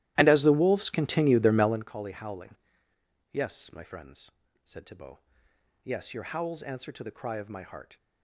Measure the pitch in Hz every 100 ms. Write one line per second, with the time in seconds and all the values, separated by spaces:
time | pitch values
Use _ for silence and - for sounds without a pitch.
0 | _ - 151 147 147 147 185 196 - -
1 | 147 - 147 120 110 110 107 113 - 107
2 | 101 92 107 95 - - _ _ _ _
3 | _ _ _ 139 131 - - - - 90
4 | 69 - - _ _ _ - 90 - 90
5 | 71 65 _ _ _ _ _ _ 127 113
6 | - 117 - 160 170 160 139 131 - -
7 | 110 - 123 110 104 98 87 73 67 -
8 | _ _